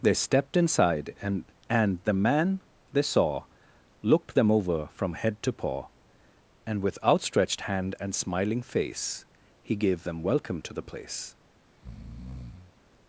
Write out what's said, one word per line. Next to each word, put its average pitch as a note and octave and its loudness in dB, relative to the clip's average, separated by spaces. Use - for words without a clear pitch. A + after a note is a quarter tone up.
They G#2 6
stepped - 2
inside, F2 2
and G2 -2
and G#2+ 4
the G#2 2
man D3+ 2
they C#3+ 2
saw D2+ 2
Looked C#3 2
them A2+ 6
over F2+ 2
from F2 -4
head G#2+ -4
to B2+ -2
paw C#2 -6
And G#2+ -4
with F#2+ -2
outstretched A2 2
hand F#2+ -2
and G2 -6
smiling G2+ -2
face - -4
He - -4
gave G2 0
them E2 -6
welcome F#2+ -2
to - -12
the D#2 -6
place. - -12